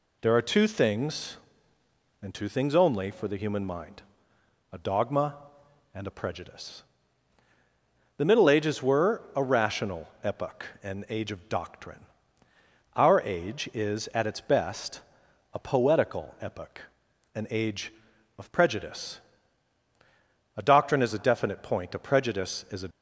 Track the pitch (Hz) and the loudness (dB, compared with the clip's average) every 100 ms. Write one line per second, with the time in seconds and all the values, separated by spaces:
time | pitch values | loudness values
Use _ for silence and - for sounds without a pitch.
0 | _ _ 113 117 113 208 214 214 117 104 | _ _ 4 4 4 2 2 4 2 2
1 | 147 - - - _ _ _ _ _ _ | -4 -6 -10 -14 _ _ _ _ _ _
2 | _ _ 98 - 104 127 143 156 180 104 | _ _ -14 -8 -4 -2 2 4 4 2
3 | 95 - 104 98 107 104 98 87 80 - | -4 -6 -6 -4 -4 -4 -4 -8 -10 -18
4 | - _ _ _ _ _ _ 90 90 98 | -20 _ _ _ _ _ _ -10 -2 0
5 | 120 139 147 143 - - _ _ _ 95 | 0 0 -2 -6 -20 -20 _ _ _ -12
6 | 98 - 92 87 87 - - - _ _ | -12 -6 -8 -8 -16 -16 -18 -18 _ _
7 | _ _ _ _ _ _ _ _ _ _ | _ _ _ _ _ _ _ _ _ _
8 | _ - 151 233 160 147 156 135 131 139 | _ -2 4 6 8 6 4 0 2 4
9 | 180 233 - 139 131 127 107 - 104 85 | 2 0 -6 -4 2 2 2 -2 -6 -6
10 | 78 _ 107 - 87 - - - 101 98 | -12 _ -6 -4 -8 -10 -18 -14 -10 -10
11 | 98 110 104 98 87 101 82 - - - | -8 -6 -6 -10 -6 -6 -6 -16 -18 -18
12 | - _ _ _ _ _ _ _ _ 113 | -20 _ _ _ _ _ _ _ _ 4
13 | 147 190 - 90 90 143 - 117 104 107 | 6 6 2 -6 -6 -8 -8 -4 -2 -2
14 | - 113 107 - - 139 85 101 - - | -4 -2 -2 -6 0 0 0 -8 -12 -14
15 | _ _ _ _ _ - - 131 127 160 | _ _ _ _ _ -14 -2 2 4 2
16 | 117 95 76 - 101 - 80 - - _ | 2 -4 -12 -12 -12 -12 -16 -18 -20 _
17 | _ _ _ 107 - 110 110 104 - - | _ _ _ -10 -4 -4 -4 -6 -12 -16
18 | _ _ _ - - - 175 110 80 - | _ _ _ -20 -6 2 2 2 -8 -12
19 | - - _ _ _ _ _ _ _ _ | -12 -14 _ _ _ _ _ _ _ _
20 | _ _ _ _ _ - 101 143 - 143 | _ _ _ _ _ -2 6 6 6 0
21 | 117 104 131 120 113 95 - 107 90 98 | 2 0 0 2 0 -6 -4 -4 -4 -10
22 | - 135 123 98 90 - - 98 92 _ | 0 2 2 -4 -4 -8 -10 -10 -10 _